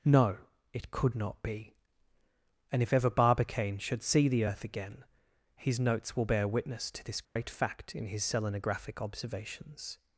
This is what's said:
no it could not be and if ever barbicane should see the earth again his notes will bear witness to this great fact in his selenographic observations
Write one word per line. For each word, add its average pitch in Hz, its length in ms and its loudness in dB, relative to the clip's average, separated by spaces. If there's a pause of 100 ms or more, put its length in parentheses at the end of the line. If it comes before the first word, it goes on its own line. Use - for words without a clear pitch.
no 131 340 6 (360)
it - 180 -8
could 120 240 0
not 107 280 -6
be 107 320 -8 (960)
and 123 120 2
if 117 100 2
ever 127 180 4
barbicane 117 680 2
should - 240 -4
see 147 260 4
the 120 160 2
earth 101 220 -2
again 107 400 -10 (520)
his 123 240 -2
notes 117 360 0
will 117 100 0
bear 104 240 2
witness 113 440 -4
to - 120 -14
this - 180 -8
great - 280 -8
fact - 440 -6
in - 140 -8
his 104 160 -6
selenographic 104 760 -2
observations - 960 -10 (200)